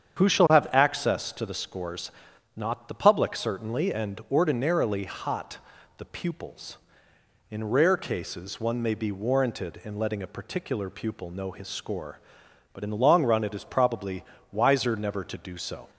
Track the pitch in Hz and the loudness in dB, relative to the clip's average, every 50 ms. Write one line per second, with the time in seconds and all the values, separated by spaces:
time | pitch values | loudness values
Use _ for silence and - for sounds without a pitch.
0 | _ _ _ - 190 196 - - 185 156 156 151 - - - 135 143 143 - - | _ _ _ 2 4 4 6 6 6 8 8 6 6 6 4 6 6 6 2 0
1 | - 120 98 - - - - - 117 98 95 - - - - 95 90 85 87 90 | 0 0 0 0 -2 -10 -8 -8 -8 -6 -6 -8 -8 -8 -8 -6 -6 -6 -6 -8
2 | - - - - - - _ _ _ _ _ 110 107 110 120 - - - - - | -10 -14 -16 -20 -20 -20 _ _ _ _ _ -6 -4 -4 -4 -6 -8 -14 -12 4
3 | - 202 220 175 120 - - - - 117 98 95 110 107 113 131 170 196 135 110 | 4 4 6 6 2 0 0 -4 -4 -4 -4 -4 -4 -4 -2 -2 -2 -2 -2 -2
4 | 110 101 98 - 110 _ 135 151 175 165 131 117 127 156 180 170 127 107 104 98 | -4 -4 -6 -10 -6 _ 2 2 2 2 2 0 0 0 0 0 0 0 0 -2
5 | 95 90 - - - 147 131 95 - - - - - - - - - _ _ - | -4 -6 -10 -6 -4 -4 -4 -4 -6 -10 -16 -18 -18 -20 -20 -20 -20 _ _ -16
6 | - _ - - - 175 160 _ - 71 - - - - - - _ _ _ _ | -16 _ -12 -6 -6 -6 -6 _ -12 -14 -12 -16 -16 -16 -16 -18 _ _ _ _
7 | _ _ _ _ _ _ _ _ _ _ 110 107 110 107 117 135 160 180 190 - | _ _ _ _ _ _ _ _ _ _ -6 -6 -2 0 4 4 6 4 4 2
8 | - - 113 90 82 - - 87 87 98 - - 110 117 120 123 117 113 110 107 | 0 -4 -4 -4 -4 -6 -10 -10 -10 -10 -8 -4 -2 -2 0 0 0 0 0 0
9 | 110 104 98 95 104 120 131 135 135 123 - - 98 85 - - - 107 104 104 | -2 -4 -2 -2 -2 0 2 2 2 0 0 -4 -8 -8 -8 -10 -12 -10 -4 -2
10 | 110 107 107 101 95 - - - - - - - - - 131 107 98 95 98 - | -2 -2 -2 -4 -6 -8 -10 -12 -12 -6 -8 -8 -4 -4 -4 -4 -4 -6 -8 -6
11 | - 110 104 - 92 87 87 95 95 95 90 - 95 - - - - - 104 90 | -6 -6 -6 -6 -10 -8 -8 -6 -6 -8 -8 -10 -12 -10 -10 -10 -6 -6 -6 -6
12 | 78 73 - - _ - - - - - _ _ _ _ _ - 104 104 107 104 | -6 -8 -12 -16 _ -20 -20 -20 -20 -20 _ _ _ _ _ -8 -6 -6 0 4
13 | 123 143 165 180 147 117 113 110 110 101 107 98 - - - 131 127 120 120 98 | 6 6 6 6 6 4 2 2 2 -2 -4 -8 -10 -2 2 2 2 2 2 -2
14 | 101 98 92 92 - - - - _ _ - 104 117 135 139 131 - 123 113 104 | -4 -6 -6 -6 -8 -12 -20 -20 _ _ -2 2 4 4 4 4 2 0 0 0
15 | 107 104 95 101 90 - - 87 - 95 90 85 - - 90 - - - _ | -2 -2 -2 -4 -6 -6 -10 -10 -10 -10 -10 -8 -8 -8 -8 -10 -12 -16 _